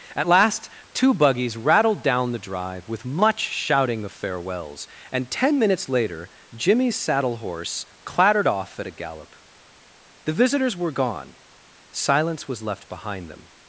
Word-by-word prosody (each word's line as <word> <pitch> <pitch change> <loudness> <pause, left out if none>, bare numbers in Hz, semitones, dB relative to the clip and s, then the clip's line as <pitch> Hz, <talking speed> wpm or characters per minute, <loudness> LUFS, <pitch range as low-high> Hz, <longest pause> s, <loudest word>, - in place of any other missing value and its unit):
At - - -1
last 195 +5 +5 0.2
two 265 +1 +4
buggies 125 - +2
rattled 220 - +4
down 125 -3 +1
the 120 - -4
drive 95 -1 -8
with 115 +1 -7
much 215 +12 +2
shouting 135 - 0
of 100 - -9
farewells 90 -5 -7 0.2
and 130 -1 -3
ten 275 - +2
minutes 195 - +2
later 105 -9 -2 0.2
Jimmy's 225 - +3
saddle 130 -4 0
horse 85 -7 -6 0.2
clattered 205 +3 +4
off 95 0 -2
at - - -6
a - - -8
gallop. 80 -1 -12 0.9
The 155 - -1
visitors 255 - +2
were 175 -2 -2
gone 130 -7 -4 0.5
silence 155 +2 0
was 125 -5 -6
left 105 -3 -7
behind 95 -6 -9
them. 75 - -18
130 Hz, 150 wpm, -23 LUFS, -, 0.9 s, last